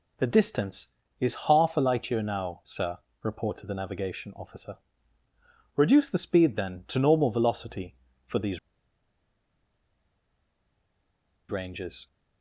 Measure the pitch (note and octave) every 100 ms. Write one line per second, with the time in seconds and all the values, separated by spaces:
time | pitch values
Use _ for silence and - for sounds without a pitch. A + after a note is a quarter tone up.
0 | _ _ B2+ A3 G3+ - G2 - - _
1 | _ _ B2+ - - D3+ E3 - C3 B2
2 | - A2+ G#2+ G2+ F#2 F2 - - F2+ F2+
3 | _ _ A2+ - G#2+ - G2+ G2 F#2+ F#2+
4 | F#2+ - G#2 F#2+ F#2+ - - G2 _ _
5 | _ _ _ _ _ _ _ - D3+ C#4+
6 | - F#3 - F3 D#3+ G#2+ F#2+ F2+ - C3
7 | C#3+ D#3 C3+ A2 A#2+ A#2 A#2 G#2 F2+ _
8 | _ _ _ A#2 G#2 F2+ _ _ _ _
9 | _ _ _ _ _ _ _ _ _ _
10 | _ _ _ _ _ _ _ _ _ _
11 | _ _ _ _ _ G2 F#2 F#2 F2+ -
12 | - _ _ _